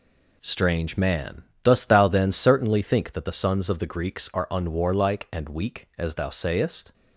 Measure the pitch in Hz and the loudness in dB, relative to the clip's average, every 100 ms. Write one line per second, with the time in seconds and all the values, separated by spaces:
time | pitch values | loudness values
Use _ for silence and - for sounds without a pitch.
0 | _ _ _ _ - - 90 85 82 - | _ _ _ _ -10 0 0 0 -2 0
1 | 92 82 55 - - _ 120 131 - 104 | 0 0 -6 -16 -20 _ 4 4 6 6
2 | 98 95 95 - 127 131 117 107 - 120 | 6 4 2 2 4 4 2 -2 0 -2
3 | - - - - 98 98 90 85 85 85 | -2 -8 -8 -2 0 0 -2 -4 -4 -4
4 | 90 - - 92 - 92 87 80 87 95 | -6 -6 -6 -6 -4 -4 -2 -2 0 2
5 | 98 104 - 87 71 76 156 - _ - | 0 -2 -8 -10 -8 -6 -6 -8 _ -8
6 | 82 76 69 - 87 87 165 - - _ | -6 -6 -6 -4 -2 -2 -2 -6 -10 _
7 | _ | _